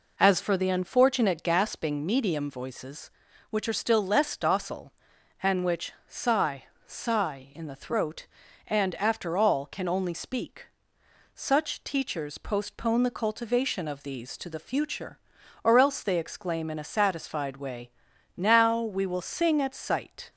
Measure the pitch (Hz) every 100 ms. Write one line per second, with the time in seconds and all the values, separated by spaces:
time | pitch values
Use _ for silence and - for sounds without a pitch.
0 | _ - 190 180 - 185 185 185 185 247
1 | 262 262 214 160 - 170 214 - 156 147
2 | 156 254 214 151 143 127 131 - 131 147
3 | - _ _ - _ 214 226 214 - 220
4 | 190 214 302 - 160 196 - 90 139 _
5 | _ _ _ _ 190 190 180 170 - -
6 | _ - 247 220 160 139 - _ _ -
7 | - 226 175 139 135 147 156 135 - 226
8 | 156 - - - - - - 214 190 -
9 | 214 220 175 175 214 139 143 - 180 190
10 | 180 170 - 254 175 - - _ _ _
11 | _ _ _ - - 277 302 - - 277
12 | 262 170 147 - - 208 208 - 226 233
13 | 247 240 220 214 220 247 262 - 156 143
14 | 143 135 123 - 175 151 - 269 294 -
15 | 156 - _ _ - - 240 240 277 -
16 | - 175 160 - 180 165 160 156 147 220
17 | 202 170 - 156 139 135 135 123 - _
18 | _ _ _ - 190 233 226 233 226 190
19 | 190 180 - - 339 302 269 - - 156
20 | - - -